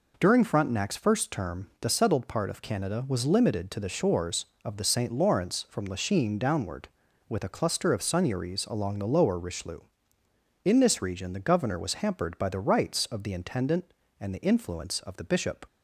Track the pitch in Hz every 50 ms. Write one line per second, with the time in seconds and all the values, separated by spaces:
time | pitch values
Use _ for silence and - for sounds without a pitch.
0 | _ _ _ _ - 185 240 254 208 - - 151 151 - 120 104 101 98 - -
1 | - 208 220 208 - - - - 95 87 87 90 95 - _ _ - 127 - -
2 | 226 233 170 131 - - - 113 101 101 101 - - - 110 98 98 95 104 117
3 | 131 135 135 120 120 143 185 233 247 170 117 85 87 98 - 113 101 92 - -
4 | - 196 175 98 85 85 85 - - _ _ _ _ 120 107 101 104 - - 123
5 | 123 - 117 127 175 208 160 101 87 90 - - - _ - - 101 95 95 90
6 | - - 208 175 123 104 104 101 120 135 160 156 110 85 76 62 - - _ _
7 | _ _ _ _ _ _ 113 101 - 95 - - 160 165 - - - 180 131 98
8 | - - - 175 185 135 98 90 90 90 92 92 - - - 107 101 98 101 101
9 | 101 107 135 175 170 110 90 87 87 90 - - - - 82 - _ _ _ _
10 | _ _ _ _ _ _ _ _ _ _ _ _ _ 175 226 262 262 226 - -
11 | - 92 90 92 95 90 90 101 98 - 175 180 139 110 92 85 90 90 - -
12 | - 107 92 - 87 82 90 _ 98 98 98 95 98 147 214 254 107 - - -
13 | - - - 104 95 110 95 87 87 - - 131 127 135 160 180 - _ _ _
14 | _ _ _ _ 104 98 95 - - 190 233 226 - - 87 80 76 87 - -
15 | - - 95 - 92 - 175 180 - - - _ - _ _ _